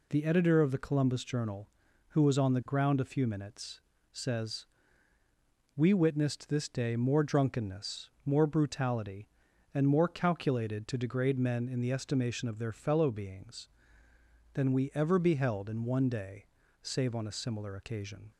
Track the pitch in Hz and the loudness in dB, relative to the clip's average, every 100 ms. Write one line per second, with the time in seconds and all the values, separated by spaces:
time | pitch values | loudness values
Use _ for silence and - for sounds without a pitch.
0 | _ 147 156 175 170 160 147 131 - 139 | _ -2 2 4 6 6 4 0 0 2
1 | 131 123 - 123 113 101 104 _ _ _ | 2 2 -2 -4 -4 -6 -14 _ _ _
2 | _ 156 147 135 135 127 - 139 143 139 | _ 4 4 4 2 2 0 0 2 2
3 | 127 - 123 101 101 - - - _ _ | 0 0 -2 -2 -10 -14 -16 -16 _ _
4 | _ - - 117 110 - - _ _ _ | _ -8 -4 -4 -6 -10 -14 _ _ _
5 | _ _ _ _ _ _ _ - 170 202 | _ _ _ _ _ _ _ 2 4 4
6 | 160 147 147 - - 147 - - 117 117 | 2 2 -2 -4 -4 -4 -4 -4 -2 0
7 | 123 147 147 147 135 - 104 95 - - | 2 2 2 2 2 -2 -6 -8 -12 -12
8 | - _ 139 143 156 156 147 - 127 120 | -16 _ 0 2 2 2 0 0 -2 -2
9 | 104 98 107 _ _ _ _ 143 139 143 | -6 -12 -18 _ _ _ _ 2 4 4
10 | 170 - 175 165 - 123 113 107 110 123 | 2 2 0 2 0 0 -2 -6 -4 -4
11 | 120 127 131 131 127 120 123 123 123 131 | -2 0 2 2 2 0 -2 -2 -2 -2
12 | - 135 120 - 120 107 113 - - 156 | 0 0 0 -2 -6 -4 -6 -4 0 2
13 | 156 107 98 95 107 - - _ _ - | 2 0 -10 -12 -16 -18 -18 _ _ -20
14 | _ _ _ _ _ - 135 131 135 147 | _ _ _ _ _ -2 2 2 0 -2
15 | 156 185 175 147 135 101 101 110 117 131 | 2 4 4 2 0 -2 -4 -4 -2 2
16 | 131 117 95 101 _ _ _ _ - - | 2 0 -8 -14 _ _ _ _ -6 -2
17 | 131 113 110 - 127 107 104 98 - 110 | -2 -2 -6 -6 -6 -6 -8 -10 -8 -8
18 | 98 101 107 | -8 -12 -18